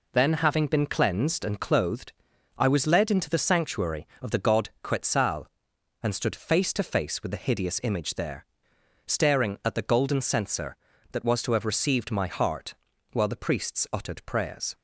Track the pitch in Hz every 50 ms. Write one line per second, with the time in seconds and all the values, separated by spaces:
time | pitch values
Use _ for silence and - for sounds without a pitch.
0 | _ _ - 123 131 147 160 - - 151 139 156 156 139 - 143 147 - - -
1 | 139 104 87 95 123 160 - - - 104 104 - - - 156 127 95 87 104 127
2 | - - _ _ _ _ _ _ _ _ _ - - 135 139 143 - 156 165 185
3 | 214 - 214 190 - - - 156 - - 185 170 156 - - - 92 82 80 76
4 | - _ - - - 113 - 104 - 113 110 113 107 - _ _ - - - -
5 | - - - 139 131 104 82 76 71 _ _ _ _ _ _ _ _ _ _ _
6 | - 110 98 - - 113 - - - - 160 180 190 - - - 185 - - 95
7 | 76 73 - - - 98 101 - - - 117 101 92 90 - - - 120 101 87
8 | 78 - - - 87 78 69 69 _ _ _ _ _ _ _ _ _ _ _ _
9 | _ - - - 156 147 143 135 120 101 98 - - 113 - 117 101 - 120 120
10 | 139 135 139 135 127 - - 117 101 - - - 82 67 - _ _ _ _ _
11 | _ _ - - - 117 120 117 - - 117 107 101 110 - - - 147 135 123
12 | 110 - 107 101 95 90 - - 123 90 78 71 - - - _ _ _ _ _
13 | _ _ - 123 107 104 117 - - - 143 - - - _ - - - - 98
14 | - - 82 - _ - - 117 95 76 - - - - - _